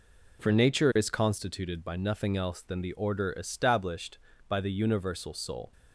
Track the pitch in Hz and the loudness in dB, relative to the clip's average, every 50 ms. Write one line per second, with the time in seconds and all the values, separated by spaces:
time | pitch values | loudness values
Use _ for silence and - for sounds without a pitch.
0 | _ - - - - - - - - 107 107 110 120 139 135 - - 135 120 110 | _ -20 -20 -20 -20 -20 -20 -2 2 4 6 6 6 6 4 4 4 6 6 4
1 | 104 - - - 110 107 98 - - 95 - - 95 87 87 85 80 85 85 92 | 2 2 0 2 2 2 2 0 -4 -8 -6 -6 -6 -6 -6 -6 -6 -6 -6 -2
2 | 92 104 107 - - 101 98 95 92 90 87 - - - 92 90 90 90 - - | -2 -2 -2 0 0 0 0 0 0 -2 -4 -8 -10 -8 -6 -4 -4 -6 -4 -2
3 | 104 104 104 98 101 92 - - - - - - - 127 120 113 95 90 85 80 | -2 -2 0 0 -2 -2 -2 -6 -8 -10 -4 0 2 4 4 4 2 -4 -6 -6
4 | - - - - - - - _ - _ 101 98 95 98 95 98 110 113 110 101 | -10 -14 -16 -20 -20 -20 -20 _ -6 _ -2 -2 0 -2 0 0 2 2 2 0
5 | 90 92 87 - - - - - - - 62 60 - - _ - _ - | 0 -4 -6 -6 -10 -10 -10 -10 -8 -8 -8 -10 -10 -14 _ -20 _ -20